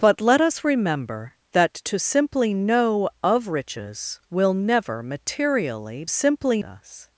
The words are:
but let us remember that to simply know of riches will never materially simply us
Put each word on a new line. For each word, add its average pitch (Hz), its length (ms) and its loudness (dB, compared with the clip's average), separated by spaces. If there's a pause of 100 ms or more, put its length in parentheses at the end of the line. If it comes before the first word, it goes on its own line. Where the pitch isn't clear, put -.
but 208 180 6
let 240 220 4
us 320 220 0
remember 143 680 -2 (180)
that 175 320 2
to 202 160 -4
simply 262 560 0
know 214 560 0 (100)
of 220 280 2
riches 113 720 -8 (100)
will 190 240 2
never 196 480 0
materially 139 1080 -4
simply 269 560 0
us - 560 -16